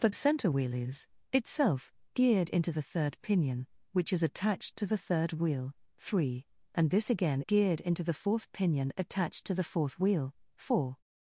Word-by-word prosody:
But 220 Hz, -3 st, +4 dB
center 285 Hz, -4 st, +5 dB
wheel 135 Hz, -5 st, 0 dB
is, 125 Hz, +3 st, -3 dB, 0.3 s
itself, 240 Hz, -, +3 dB, 0.2 s
geared 230 Hz, -9 st, +4 dB
into 170 Hz, -1 st, +1 dB
the 155 Hz, -1 st, -3 dB
third 150 Hz, 0 st, -2 dB
pinion, 140 Hz, -11 st, +1 dB, 0.3 s
which 185 Hz, +1 st, +1 dB
is 175 Hz, -, +2 dB
attached 185 Hz, +6 st, 0 dB
to 210 Hz, -, -1 dB
the 215 Hz, +1 st, 0 dB
third 165 Hz, -3 st, -1 dB
wheel 145 Hz, -5 st, -1 dB, 0.2 s
(three), 135 Hz, -, -2 dB, 0.3 s
and 165 Hz, -3 st, +3 dB
this 215 Hz, +4 st, +3 dB
again 170 Hz, -, +1 dB
geared 200 Hz, -2 st, +3 dB
into 175 Hz, -1 st, -1 dB
the 170 Hz, 0 st, -1 dB
fourth 210 Hz, +8 st, -2 dB
pinion 150 Hz, -8 st, 0 dB
attached 185 Hz, -2 st, -2 dB
to 190 Hz, -, 0 dB
the 185 Hz, -1 st, 0 dB
fourth 155 Hz, -2 st, -2 dB
wheel 175 Hz, -9 st, +1 dB, 0.2 s
(four). 130 Hz, -3 st, -1 dB
170 Hz, 170 wpm, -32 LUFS, 140-200 Hz, 0.3 s, center